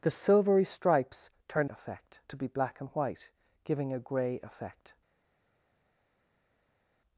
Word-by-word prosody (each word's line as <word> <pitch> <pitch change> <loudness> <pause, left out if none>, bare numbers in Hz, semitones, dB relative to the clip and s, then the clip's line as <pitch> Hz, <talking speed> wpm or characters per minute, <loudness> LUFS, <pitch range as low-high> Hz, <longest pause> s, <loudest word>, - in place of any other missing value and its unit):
The 160 - +1
silvery 200 +2 +6
stripes 145 -9 +1 0.2
turned 150 -2 -1
effect - - -14
to - - -11
be 130 - -5
black 130 -1 -4
and 135 - -10
white, 140 - -5 0.3
giving 145 -3 -3
a 130 - -5
grey 125 0 -4
effect. - - -16
140 Hz, 115 wpm, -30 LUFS, 130-160 Hz, 0.3 s, silvery